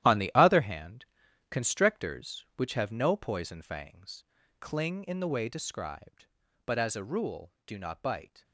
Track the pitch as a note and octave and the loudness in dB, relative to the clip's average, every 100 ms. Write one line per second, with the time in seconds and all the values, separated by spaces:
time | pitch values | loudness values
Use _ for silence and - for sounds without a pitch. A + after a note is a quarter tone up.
0 | B2 G#2+ F#2+ - F3 F3+ G2+ D#2+ E2 A#2 | 6 4 4 8 8 8 2 -6 -10 -16
1 | - _ _ _ _ C3+ A#2+ - G3+ - | -20 _ _ _ _ -4 -2 4 4 4
2 | E2+ C2 - - - - B2+ B2+ G#2 A2+ | -6 -6 -12 -14 -14 -4 -2 -2 -4 0
3 | C#3+ G#3 - F#2+ E2 E2+ - D#2 C#2+ E2+ | 0 0 -2 -4 -4 -10 -8 -10 -10 -18
4 | G2 - _ _ _ _ - D3+ D#3+ F#3 | -20 -20 _ _ _ _ -6 -4 -2 -4
5 | F#3 F#3 F3+ C3 A2+ D#3+ - - D#2+ D2 | -6 -2 0 0 -2 -4 -8 -6 -8 -8
6 | - _ - _ _ _ - A#2 A#2 G#2 | -16 _ -20 _ _ _ -4 0 0 -2
7 | G2+ G3 F3 F2+ F2 _ - G#2 E2+ E2 | -4 -4 -4 -6 -12 _ -14 -8 -8 -4
8 | C3+ F2+ G#1 - _ | -4 -4 -8 -20 _